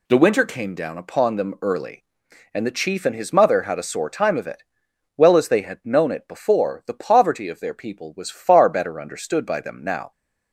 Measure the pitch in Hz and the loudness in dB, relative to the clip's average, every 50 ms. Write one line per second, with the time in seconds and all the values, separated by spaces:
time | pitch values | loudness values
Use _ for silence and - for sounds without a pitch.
0 | _ _ 120 127 156 202 214 269 247 - - 131 107 98 90 85 82 80 82 87 | _ _ 6 6 6 6 4 2 -2 -2 -4 -8 -8 -8 -8 -8 -8 -8 -10 -12
1 | 90 - - 143 127 117 110 101 95 98 - _ - 101 92 80 65 57 55 _ | -14 -6 -2 0 0 0 0 -2 -4 -4 -6 _ -2 -2 -2 -2 -4 -10 -14 _
2 | _ _ _ _ _ _ _ - _ _ _ 107 110 123 - - - 190 190 185 | _ _ _ _ _ _ _ -20 _ _ _ -4 -4 -4 -4 -4 -4 -4 -4 -2
3 | - 131 110 113 107 - - 190 214 - 110 95 87 101 90 87 87 - - 85 | -4 -4 -4 -4 -10 -2 4 4 4 4 4 0 0 -2 -6 -6 -6 -8 -6 -6
4 | 78 76 - - 202 214 185 127 90 82 - _ _ _ _ _ _ _ _ _ | -6 -6 -4 -2 -2 0 0 -2 -6 -8 -14 _ _ _ _ _ _ _ _ _
5 | _ _ _ - 151 175 180 160 147 - 123 107 92 90 92 _ _ 117 120 147 | _ _ _ 6 6 6 6 6 2 2 -2 -2 -2 -6 -14 _ _ 0 0 0
6 | 165 135 98 71 _ - 85 - - - 214 170 104 71 67 - _ - - _ | 0 0 -4 -8 _ -14 -20 -8 -2 0 2 2 2 -2 -4 -8 _ -14 -14 _
7 | - - 220 247 226 175 131 - 107 85 82 _ - 85 - - - 113 98 _ | -2 2 4 4 4 2 -2 -4 -6 -10 -10 _ -8 -10 -8 -8 -12 -12 -12 _
8 | 82 78 78 95 90 - - - - - 180 170 127 98 80 92 87 87 80 76 | -16 -16 -14 -14 -14 -14 -14 -6 2 6 6 8 6 6 2 -2 -4 -4 -8 -10
9 | 76 76 - - - - - 156 117 - 82 73 - - 60 62 71 92 90 69 | -14 -14 -14 -16 -8 -4 -4 -4 -2 -4 -8 -6 -8 -10 -14 -10 -8 -6 -6 -6
10 | - - _ _ _ _ _ _ _ _ | -8 -14 _ _ _ _ _ _ _ _